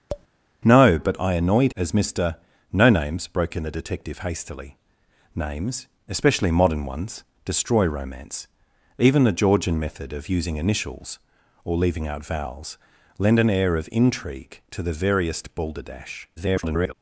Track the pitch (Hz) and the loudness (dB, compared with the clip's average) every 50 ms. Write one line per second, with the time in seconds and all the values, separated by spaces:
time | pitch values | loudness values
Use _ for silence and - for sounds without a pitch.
0 | _ _ - - _ _ _ _ _ _ _ _ - 113 120 135 135 110 85 76 | _ _ -12 -12 _ _ _ _ _ _ _ _ 4 6 8 8 8 8 6 4
1 | - 98 - - 92 95 90 85 87 90 101 120 135 127 - - 90 80 - 107 | 0 -2 -2 0 -2 -2 0 2 2 2 2 2 2 0 0 -2 -4 0 0 -2
2 | 98 - - - 87 85 80 - _ _ _ _ _ _ - 92 113 127 107 82 | -2 0 -2 -2 -2 -2 -4 -8 _ _ _ _ _ _ 2 4 6 6 6 4
3 | 73 73 80 90 - - _ 90 85 82 - 87 80 78 76 80 - - 92 82 | 2 -2 -4 -6 -8 -6 _ -2 -2 -2 -4 -6 -6 -6 -6 -8 -6 -6 -8 -8
4 | _ 78 71 - 92 90 85 - - - 73 67 69 69 - _ _ _ _ _ | _ -10 -10 -6 -6 -6 -6 -6 -10 -12 -14 -14 -14 -16 -18 _ _ _ _ _
5 | _ _ _ _ _ _ _ - 78 73 73 76 87 120 127 - - _ _ _ | _ _ _ _ _ _ _ -6 -6 -4 -6 -6 -6 -6 -6 -8 -14 _ _ _
6 | _ - 101 - - 147 127 - 104 87 82 85 92 90 80 76 71 67 65 73 | _ -10 -8 2 2 2 2 4 2 2 4 4 4 4 4 0 -4 -6 -6 -8
7 | 92 107 - - - _ _ _ _ - 85 - - - 120 110 95 82 73 69 | -8 -8 -10 -16 -20 _ _ _ _ -6 -4 -4 -2 0 2 2 2 2 0 -4
8 | 67 65 65 64 69 - - - - _ _ _ _ _ _ _ _ _ _ - | -8 -10 -12 -14 -14 -14 -14 -16 -16 _ _ _ _ _ _ _ _ _ _ 2
9 | 117 131 135 147 131 110 87 - 107 98 101 92 - 95 85 78 78 73 - - | 4 4 6 6 4 4 4 4 4 4 4 4 2 0 -2 -2 -2 -6 -8 -10
10 | - 65 73 73 73 - 95 87 78 85 78 76 78 98 107 - - 71 65 - | -12 -10 -10 -10 -6 -2 -2 -2 -2 -2 -4 -2 0 0 0 0 -4 -8 -10 -12
11 | - - - _ _ _ _ _ _ _ _ _ _ 87 85 87 90 90 78 82 | -14 -18 -18 _ _ _ _ _ _ _ _ _ _ -4 0 0 0 0 0 -2
12 | 78 76 73 73 73 - 80 78 71 64 65 69 - - - _ _ _ _ _ | -6 -6 -6 -8 -8 -6 -6 -6 -6 -8 -10 -12 -16 -16 -18 _ _ _ _ _
13 | _ _ _ - 95 107 113 117 113 113 101 95 95 92 85 80 78 - - 113 | _ _ _ 0 2 4 4 4 4 4 2 2 2 2 0 0 -2 -4 0 2
14 | 120 127 117 - - 78 69 67 - _ - - _ _ - - 85 87 80 76 | 2 2 2 -2 -8 -10 -10 -12 -14 _ -20 -20 _ _ -10 -6 -4 -4 -4 -2
15 | 90 98 101 95 87 82 80 - - - _ - 82 78 76 71 64 - 64 65 | 0 0 2 2 0 -2 -4 -6 -12 -12 _ -6 -6 -6 -6 -10 -12 -12 -16 -16
16 | 71 - - - - _ _ 85 90 95 95 92 - 82 78 82 90 95 - _ | -16 -16 -16 -18 -18 _ _ -6 -2 0 0 0 0 -2 0 0 -2 -2 -4 _